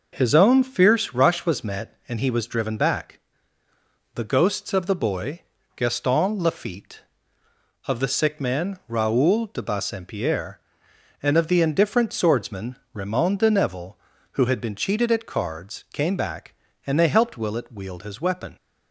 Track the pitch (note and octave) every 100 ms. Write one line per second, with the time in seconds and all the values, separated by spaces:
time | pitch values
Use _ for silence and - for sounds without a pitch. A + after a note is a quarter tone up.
0 | _ - B2 D3 G#3 C4 B3+ - F#3 A3+
1 | - B2 C#3+ F3 - D3+ G#2 G2 A2+ _
2 | - A2+ C3+ A#2 - A#2 G#2+ G#2+ D#3 G2
3 | - - _ _ _ _ _ _ _ _
4 | _ - A2 C3 F#3 - - F#3+ F3 F3+
5 | A#2 F#2 G#2+ E3+ _ _ _ - A#2+ -
6 | C3 C3+ F#3+ G#3+ E3+ - G#2 F#2 _ -
7 | _ _ _ _ _ _ _ _ - A#2+
8 | B2+ - D#3 - C3 C3+ F#3+ F#3+ - A#2
9 | A2 A#2 D#3 A3 A3+ - G#2+ G2+ - G2
10 | F2+ G#2 B2+ B2+ E2+ - _ _ _ _
11 | _ _ C#3+ D3+ D#3 F3 D#3+ D3 G#3+ B3
12 | A#3 - F3 C3 - F#2+ A#2 B2+ _ G#2
13 | G2 A#2 F3 G3 A3 G#3 A#2+ F#2 F2+ -
14 | _ _ _ - B2 A#2+ A2+ G2+ - G#3
15 | A#3 A3+ - - E2+ D#2+ G2 - _ -
16 | D#3 F#3 F#2+ E2 - _ _ _ - C#3+
17 | E3 F#3+ A#3 - G#2+ A2 - G#2+ F#2+ F2+
18 | G#2 G2+ F3 F3+ F2 D#2+ _ _ _